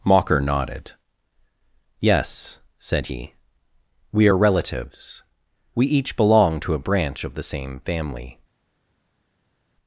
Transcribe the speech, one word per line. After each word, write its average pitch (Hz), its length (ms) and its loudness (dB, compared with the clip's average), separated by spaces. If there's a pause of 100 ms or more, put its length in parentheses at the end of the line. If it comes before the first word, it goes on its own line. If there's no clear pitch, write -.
Mocker 92 380 4
nodded. 69 520 -6 (1040)
"Yes," - 600 0 (200)
said - 280 -2
he, 62 300 -12 (800)
"we 107 160 6
are 98 100 6
relatives. 90 880 0 (500)
We 123 140 0
each 139 280 -2
belong 104 460 4
to 82 140 -2
a 71 40 -4
branch 82 460 -2
of 76 80 -8
the 78 100 -6
same 67 360 -6
family." 71 600 -8 (1500)